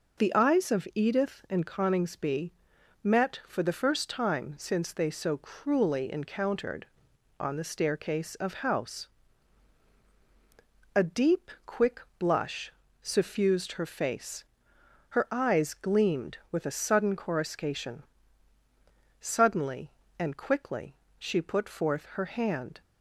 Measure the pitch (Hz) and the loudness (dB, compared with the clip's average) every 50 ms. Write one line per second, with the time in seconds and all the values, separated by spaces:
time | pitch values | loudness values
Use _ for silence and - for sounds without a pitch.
0 | _ _ _ _ 220 185 - 208 226 269 320 370 370 - 240 190 - - _ 214 | _ _ _ _ 2 4 6 4 6 6 6 4 4 2 0 0 0 -2 _ 2
1 | 214 226 233 254 277 277 - - - _ 190 180 165 - - - 190 190 185 185 | 2 4 4 2 2 0 -4 -18 -8 _ 0 0 0 0 -2 0 2 2 4 2
2 | 180 170 - _ - 151 135 139 165 180 _ _ _ _ _ _ _ _ _ _ | 0 -2 -4 _ -2 -2 -2 -2 -4 -6 _ _ _ _ _ _ _ _ _ _
3 | - 202 220 233 247 262 - - - - - - 170 170 165 - - 269 302 - | 2 4 4 4 4 2 -2 -12 -18 -6 -4 0 0 0 0 2 0 0 0 0
4 | - - - - 240 208 160 127 123 - 147 143 - - 202 175 170 - - - | -4 -6 -4 -2 0 0 0 0 -2 -8 -12 -12 -4 -2 -2 0 -2 -2 -2 -2
5 | 170 156 - - - 170 151 143 - - - - - 285 285 277 226 165 143 135 | -2 -2 -2 -4 -2 -2 -2 -2 -6 -16 -20 -8 -2 0 2 4 4 2 2 0
6 | 131 - - 156 147 - - - 196 196 202 196 - - - - - _ _ _ | -2 -4 -4 -6 -8 -8 -4 -2 -2 -2 -2 -2 -4 -8 -8 -8 -12 _ _ _
7 | _ _ _ _ _ _ _ _ 143 139 139 151 160 - - - 170 151 147 151 | _ _ _ _ _ _ _ _ -6 -4 -4 -6 -8 -8 -2 0 0 0 0 -2
8 | - - 156 156 160 - - - 185 190 - - - 262 196 117 117 - - - | -2 -2 -2 -2 -4 -6 -8 -6 -6 -6 -6 -4 -2 0 0 0 -2 -6 -12 -14
9 | - _ _ _ _ _ _ _ _ _ _ _ _ _ _ _ _ _ _ _ | -14 _ _ _ _ _ _ _ _ _ _ _ _ _ _ _ _ _ _ _
10 | _ _ _ _ _ _ _ _ _ _ _ - _ _ _ _ _ _ _ 202 | _ _ _ _ _ _ _ _ _ _ _ -20 _ _ _ _ _ _ _ 2
11 | 185 165 - - 254 311 359 - _ - - - _ - - - 233 247 240 - | 2 2 0 2 4 4 4 2 _ -20 -20 -20 _ -18 2 2 2 2 2 -6
12 | - _ _ _ 185 175 165 120 110 123 - - - - _ _ _ _ _ _ | -20 _ _ _ 2 2 2 2 0 -4 -8 -10 -12 -14 _ _ _ _ _ _
13 | _ - - 208 180 - - - 202 190 190 180 - - - - 170 - - - | _ 0 0 0 0 0 0 2 2 4 4 2 0 -8 -6 -6 -6 -8 -4 -2
14 | 160 135 113 - - - - - - _ _ _ _ _ _ _ _ _ _ _ | -2 -2 -2 -4 -8 -12 -14 -14 -16 _ _ _ _ _ _ _ _ _ _ _
15 | _ _ - 240 - _ 226 247 262 254 202 160 156 - - _ - 190 196 214 | _ _ 0 0 0 _ -2 0 2 4 4 4 2 0 -4 _ -4 2 4 4
16 | 214 196 156 131 110 156 - - _ _ - 170 - 143 - - - - 220 214 | 4 4 2 0 -4 -10 -14 -16 _ _ -6 -4 -2 -4 -4 -4 0 2 4 4
17 | 208 202 196 - - - 170 156 156 - - - - 147 139 - - 127 117 123 | 4 2 0 -2 -4 -2 -2 -2 -2 -2 -6 -4 -4 -4 -4 -4 -8 -10 -10 -12
18 | - _ _ _ _ _ _ _ _ _ _ _ _ _ _ _ _ _ _ _ | -16 _ _ _ _ _ _ _ _ _ _ _ _ _ _ _ _ _ _ _
19 | _ _ _ _ - - - - 226 226 220 185 143 135 131 127 147 - _ _ | _ _ _ _ -10 -6 4 4 4 6 6 0 -2 -2 -4 -8 -10 -14 _ _
20 | _ _ _ - 175 151 135 - - - 269 285 - - - 110 - 139 - _ | _ _ _ -4 -4 -4 -4 -6 0 0 0 0 0 -6 -8 -8 -8 -10 -18 _
21 | _ _ _ _ - - - 180 160 - - 202 208 - - - 170 156 143 147 | _ _ _ _ -10 -2 -2 -2 0 0 -2 -2 -2 -2 -6 -2 0 0 0 -2
22 | - - - - 190 - - 240 233 220 170 131 127 - - - _ _ _ _ | -6 -10 -8 -6 -6 -6 -4 -2 -2 -2 -2 -2 -6 -10 -14 -18 _ _ _ _